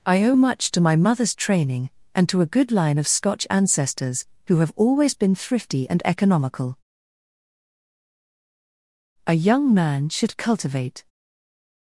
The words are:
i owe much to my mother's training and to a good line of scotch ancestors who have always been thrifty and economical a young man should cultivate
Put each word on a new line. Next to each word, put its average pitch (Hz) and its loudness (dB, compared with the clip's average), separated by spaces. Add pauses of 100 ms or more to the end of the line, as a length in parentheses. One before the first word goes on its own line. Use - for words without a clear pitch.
i 185 2
owe 254 4
much 262 0
to 180 0
my 160 4
mother's 214 2
training 131 -2 (260)
and 185 2
to 185 0
a 160 0
good 247 0
line 160 2
of 147 -2
scotch - -4
ancestors 139 -2 (220)
who 175 2
have 160 0
always 269 2
been 190 0
thrifty 151 -4
and 175 -2
economical 151 -2 (2500)
a 165 2
young 226 2
man 151 0
should - -4
cultivate 135 -4 (840)